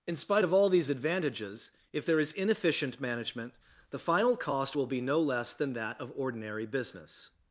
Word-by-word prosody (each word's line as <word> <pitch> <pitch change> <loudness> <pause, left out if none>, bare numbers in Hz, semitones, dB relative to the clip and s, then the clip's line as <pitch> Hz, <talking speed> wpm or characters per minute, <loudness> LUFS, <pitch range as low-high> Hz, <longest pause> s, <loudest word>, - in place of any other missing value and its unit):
In 170 - -3
spite 205 +5 +3
of 180 0 +1
all 200 +1 +7
these 175 -6 +4
advantages, 140 - -2 0.2
if 150 - -3
there 160 -2 +3
is 155 0 +2
inefficient 165 - +1
management 120 -1 -4 0.4
the - - -7
final 225 +9 +3
cost 135 -3 -1
will 140 -3 0
be 125 -1 -3
no 140 +5 +1
less 120 -6 +1
than 140 -3 -3
that 115 -1 -5
of 125 - -9
ordinary 110 -5 -5
business. 110 - -3
135 Hz, 185 wpm, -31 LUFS, 120-165 Hz, 0.4 s, all